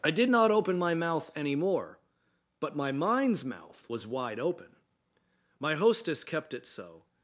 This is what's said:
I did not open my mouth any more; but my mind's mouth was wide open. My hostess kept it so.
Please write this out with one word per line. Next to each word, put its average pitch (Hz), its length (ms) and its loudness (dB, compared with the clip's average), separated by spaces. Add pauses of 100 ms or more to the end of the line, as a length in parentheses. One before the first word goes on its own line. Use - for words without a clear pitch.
I 151 60 4
did 233 220 2
not 233 200 6
open 190 300 2
my 175 140 2
mouth 165 420 -2
any 143 200 -2
more; 143 440 0 (600)
but - 140 -6
my 139 180 -2
mind's 214 500 2
mouth 117 440 -12
was 107 200 -8
wide 120 320 -6
open. 139 360 -4 (840)
My 156 160 -2
hostess 180 480 2
kept - 320 -6
it 123 140 -8
so. 85 380 -10 (200)